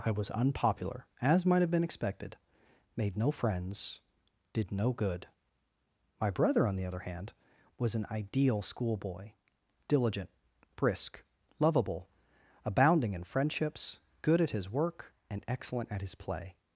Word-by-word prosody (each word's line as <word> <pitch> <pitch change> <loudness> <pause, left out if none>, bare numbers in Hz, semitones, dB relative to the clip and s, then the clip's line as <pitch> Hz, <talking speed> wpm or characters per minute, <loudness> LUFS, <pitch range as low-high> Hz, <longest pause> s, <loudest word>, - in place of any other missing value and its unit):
I 115 - +2
was 105 -1 -1
unpopular, 130 +5 0
as 160 +8 +5
might 180 0 +6
have 175 -1 +3
been 170 -1 +4
expected, 155 -11 -4 0.6
made 100 -3 -2
no 120 +7 +3
friends, 100 -8 -2 0.5
did 110 - -2
no 105 +6 +1
good. 95 -6 -2 0.9
My - - +1
brother, - - +4
on 100 - -1
the 95 -1 -3
other 90 0 -5
hand, 90 +2 -8 0.4
was 120 -2 0
an 110 -2 -2
ideal 110 +2 +2
schoolboy, 100 -3 -4 0.6
diligent, 115 -10 +2 0.5
brisk, - - 0 0.4
lovable, 125 - +2 0.6
abounding 130 - +5
in 90 -1 -6
friendships, 150 - -1 0.2
good 165 +3 +5
at 160 - +3
his 95 -4 -4
work 165 +9 -2 0.2
and 100 -2 -6
excellent 125 -1 -3
at 100 -2 -4
his 95 -1 -6
play. 90 +1 -7
110 Hz, 140 wpm, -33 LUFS, 100-140 Hz, 0.9 s, might